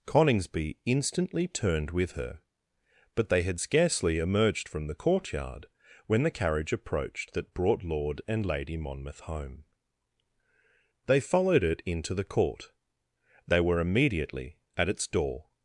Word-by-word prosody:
Coningsby 105 - +3
instantly 170 +8 +1
turned 80 - -1
with 90 0 -1
her; - - -8 0.7
but - - 0
they 90 - +4
had 90 -1 -3
scarcely 150 - +3
emerged 100 +4 +2
from 75 0 -6
the 75 - -6
courtyard 160 - -2 0.4
when 110 +4 +3
the 165 - +3
carriage 80 - -1
approached - - -4
that - - -6
brought - - +1
Lord 75 -3 -3
and 110 -2 -1
Lady 80 0 -3
Monmouth 70 -1 -9
home. 75 -2 -10 1.4
They 135 +2 +6
followed 180 - +4
it 80 0 0
into 85 0 -4
the 100 +1 -2
court. - - -1 0.8
They 85 - +5
were 85 0 +3
immediately 85 - +1 0.2
at - - +2
its - - -1
door. - - -2
85 Hz, 140 wpm, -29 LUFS, 75-125 Hz, 1.4 s, They